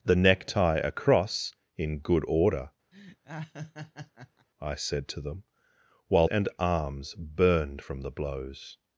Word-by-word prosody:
The 90 - +4
necktie 90 -2 +4
across, - - +1 0.2
in 75 -1 -4
good 80 +1 +1
order,' 70 +3 +1 1.9
I - - -5
said 70 -2 -4
to - - -7
them, 75 +8 -10 0.6
while 80 0 +5
and 100 +1 0
arms 75 -6 -2
burned 80 -3 +1
from 70 -1 -10
the - - -8
blows. 70 -2 -9
75 Hz, 115 wpm, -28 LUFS, 70-90 Hz, 1.9 s, while